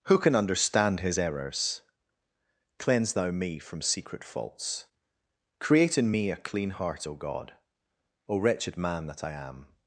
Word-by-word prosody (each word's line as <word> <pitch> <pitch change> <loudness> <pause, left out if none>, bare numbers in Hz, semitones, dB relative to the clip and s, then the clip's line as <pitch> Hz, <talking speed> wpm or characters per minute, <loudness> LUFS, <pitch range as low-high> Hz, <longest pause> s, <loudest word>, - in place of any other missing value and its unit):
Who 195 - +8
can 165 -5 +5
understand 100 0 +3
his 90 +1 0
errors? 75 -6 -1 1.0
Cleanse 115 -4 +3
Thou 90 -3 0
me 90 -3 -4
from - - -12
secret - - -1
faults. - - -6 0.7
Create 165 +1 +6
in 115 -5 +4
me 105 -2 +1
a 90 - -2
clean 100 -1 -4
heart, 95 -4 -5
O 75 - -7
God, 75 - -8 0.7
O 100 -1 0
wretched 115 +4 +1
man 85 -2 -3
that 75 0 -11
I - - -4
am! 70 -1 -12
95 Hz, 150 wpm, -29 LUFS, 80-110 Hz, 1.0 s, Who